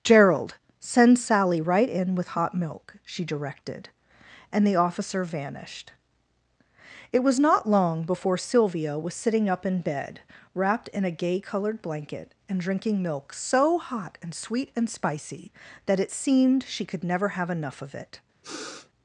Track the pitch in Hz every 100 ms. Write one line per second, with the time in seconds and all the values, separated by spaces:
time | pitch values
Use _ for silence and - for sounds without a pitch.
0 | - 220 196 143 92 - _ _ - 254
1 | 240 240 - 214 185 170 160 185 262 180
2 | 185 180 175 - 170 180 165 - - -
3 | - - 160 147 143 - - - - _
4 | _ _ - - _ 208 208 180 175 180
5 | 196 190 180 160 139 139 - - - _
6 | _ _ _ _ _ _ _ _ - -
7 | - 254 262 254 294 320 220 202 175 160
8 | 165 180 190 180 - 247 214 170 151 147
9 | 170 - 233 220 208 180 196 185 165 139
10 | - - _ - _ 180 190 233 - 208
11 | 190 160 175 180 - 202 208 220 170 151
12 | 151 123 - _ - 190 175 190 226 208
13 | 180 143 - - - 262 302 349 - 240
14 | 160 - 170 - - 233 269 - 233 -
15 | 170 147 - 143 - - - - - 190
16 | 190 - - 262 262 262 - - 202 170
17 | 175 180 196 180 175 170 143 - 139 127
18 | 131 - _ _ - - - - - _